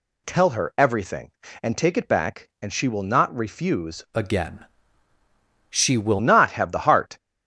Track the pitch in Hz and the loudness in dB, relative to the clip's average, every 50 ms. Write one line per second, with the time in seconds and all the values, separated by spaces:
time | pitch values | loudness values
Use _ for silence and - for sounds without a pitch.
0 | _ _ _ _ _ - - 170 185 180 120 107 85 - _ - 139 131 120 110 | _ _ _ _ _ -4 0 2 2 2 2 -2 -4 -4 _ 2 2 4 2 -2
1 | 90 - - 71 58 - _ _ _ - - - - 117 113 - - 170 175 254 | -4 -6 -10 -12 -12 -16 _ _ _ -20 -16 -8 -6 -4 -2 0 0 0 0 -2
2 | - _ 110 90 80 - - - - _ _ _ - 101 - - 139 131 110 101 | 0 _ 0 0 0 -4 -8 -10 -20 _ _ _ -10 -8 -6 -4 -4 -2 -2 -4
3 | 98 95 113 143 175 175 160 127 113 104 - - 160 190 160 95 82 80 78 - | -4 0 2 2 2 0 -2 -6 -8 -8 -6 -6 -4 -4 -2 -4 -4 -8 -12 -14
4 | - _ _ 113 104 92 104 92 82 78 67 - - _ _ _ _ _ _ _ | -18 _ _ -6 -4 -2 -2 -4 -4 -6 -10 -18 -20 _ _ _ _ _ _ _
5 | _ _ _ _ _ _ _ _ _ _ _ _ _ _ - - - - 131 113 | _ _ _ _ _ _ _ _ _ _ _ _ _ _ -4 -2 0 2 0 0
6 | 101 107 107 98 113 151 220 214 151 - - - 101 85 90 98 - 147 143 95 | 2 0 0 2 4 4 6 6 6 4 2 -4 -4 -2 -2 -2 2 4 4 4
7 | - _ - _ _ _ _ _ _ | 2 _ -16 _ _ _ _ _ _